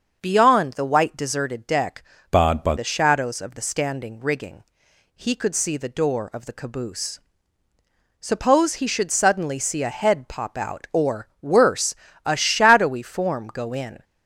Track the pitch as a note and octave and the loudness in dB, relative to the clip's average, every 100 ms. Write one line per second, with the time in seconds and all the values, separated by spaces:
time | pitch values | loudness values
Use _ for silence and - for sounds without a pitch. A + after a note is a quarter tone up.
0 | _ _ F#3 G3+ A#3+ A#3+ D3 - C#3 D3 | _ _ 0 6 6 6 0 -4 2 2
1 | E3 C#3+ C#3 C#3+ C#3 A#2+ - D3+ A#2 - | 2 -2 -6 -4 -4 -6 -2 -2 -2 -8
2 | _ _ _ F#2 E2 D#2+ E2 D2+ - - | _ _ _ 4 4 2 0 -2 -4 2
3 | D3+ C#3+ B2 - F#2+ - - - C#3+ C#3 | 2 2 0 -8 -12 -10 -6 -4 -4 -4
4 | A#2+ A2+ C3+ C#3+ F#2+ - _ _ _ _ | -10 -6 -4 -4 -6 -18 _ _ _ _
5 | _ _ - B3 G#3 - - D3 C3 D3 | _ _ -6 -2 -2 -2 -4 -6 -6 -2
6 | D3+ B2 G#2 A#2+ A#2 - B2+ B2+ A#2 F2+ | -2 -2 -6 -10 -12 -14 -10 -8 -8 -8
7 | - - _ _ _ _ _ _ _ _ | -10 -10 _ _ _ _ _ _ _ _
8 | _ _ - G#3+ B3 C#4+ E4 - B3+ - | _ _ -6 -2 4 4 4 -2 -6 -4
9 | F3+ - G3 F#3+ D#3 C3+ - D#3 B2+ - | -2 2 2 2 -4 -4 -6 -4 -6 0
10 | G#3+ F3+ B2+ - A2+ - G#2 G2 - E3+ | 0 0 -4 -10 -8 -6 -8 -8 -2 0
11 | C#3+ A2 - _ C#3+ G3+ C4 - - - | 0 -2 -10 _ 2 6 6 2 -6 -6
12 | - _ - D3+ - - A3 A#3 E3 B2+ | -20 _ -4 -2 -2 4 6 6 4 -2
13 | - - F#3 C3+ A2 - A#2 C3 B2 - | -8 -4 -2 -4 -6 -8 -6 -6 -8 -12
14 | _ _ | _ _